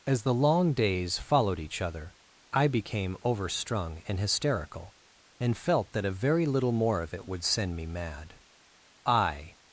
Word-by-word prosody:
As 130 -5 +2
the 130 - +2
long 155 +6 +4
days 95 -7 +1
followed 105 - +2
each 75 -1 -6
other 85 0 -7 0.4
I 140 +2 +4
became 105 -7 -3
overstrung 95 -6 -2
and 100 -3 -3
hysterical, 105 0 0 0.5
and 120 -2 +1
felt 170 -4 +1
that 105 -2 -3
a 95 -1 -3
very 160 +4 +3
little 135 -3 +1
more 115 -6 +1
of 85 - -10
it - - -10
would 95 -2 -7
send 90 0 +2
me 80 -1 -8
mad. 80 0 -9 0.7
I 75 +3 +1
100 Hz, 160 wpm, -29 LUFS, 85-125 Hz, 0.7 s, long